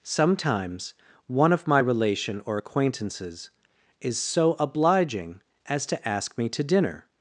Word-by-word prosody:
Sometimes, 140 - 0 0.3
one 145 +7 +4
of 175 -1 -1
my 145 -2 +6
relation 110 -5 +1
or 110 -2 -3
acquaintances 105 -8 -4 0.5
is 125 -2 -3
so 165 +5 +2
obliging 150 - +1 0.3
as 145 0 -2
to - - -5
ask 100 -2 -3
me 115 -1 -1
to 150 - -2
dinner. 180 +3 +1
130 Hz, 135 wpm, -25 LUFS, 105-155 Hz, 0.5 s, my